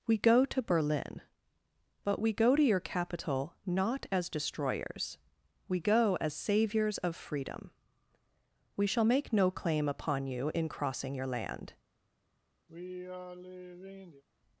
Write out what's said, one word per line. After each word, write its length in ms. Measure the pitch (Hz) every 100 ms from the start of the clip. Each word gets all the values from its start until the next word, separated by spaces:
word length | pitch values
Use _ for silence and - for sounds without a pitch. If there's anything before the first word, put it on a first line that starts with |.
| -
We 100 | 220
go 280 | 226 240
to 160 | 277 -
Berlin. 600 | 226 170 147 151 50 - - _ _ _ _ _ _ _
But 160 | - -
we 140 | 220
go 220 | 208 226
to 80 | 285
your 160 | 277 190
capital 760 | - 190 - - - 135 147 _
not 400 | - 180 196 269 -
as 180 | 190 175
destroyers; 880 | 156 - - 139 95 - - - - _ _ _ _ -
we 120 | 185
go 380 | 180 220 220 185
as 140 | 156
saviors 640 | - - 208 220 214 214 208
of 160 | 180
freedom. 560 | 165 - 147 135 50 - _ _ _ _ _ _ _ _ _ _
"'"We 120 | - 202
shall 180 | -
make 260 | 220 262 -
no 200 | 208 185
claim 360 | - 170 156 147
upon 400 | 143 - 139 135
you 240 | 123 143
in 160 | - 160
crossing 460 | - 135 127 131
your 120 | 135 131
land. 460 | 123 101 - - - _ _ _ _ _ _ _ _ _ 165 180 180 180 180 180 180 180 185 180 180 190 196 185 139 _ _ _ _